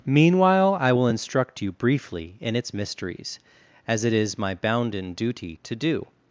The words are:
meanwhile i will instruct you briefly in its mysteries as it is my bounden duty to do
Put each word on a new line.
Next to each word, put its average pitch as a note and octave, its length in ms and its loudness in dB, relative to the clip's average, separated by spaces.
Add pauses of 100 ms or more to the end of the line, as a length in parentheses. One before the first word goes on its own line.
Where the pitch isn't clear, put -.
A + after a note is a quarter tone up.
meanwhile F#3 720 6
i B2+ 140 4
will B2 160 4
instruct A#2+ 540 -2
you G2 120 -4
briefly F#2 680 -2
in A2+ 140 -4
its - 180 -4
mysteries - 680 -10 (480)
as A2+ 180 -2
it A#2 80 2
is G#2+ 260 0
my F#2+ 160 -2
bounden G#2+ 580 -2
duty F#2+ 500 -6
to - 120 -10
do A#2 320 -4 (240)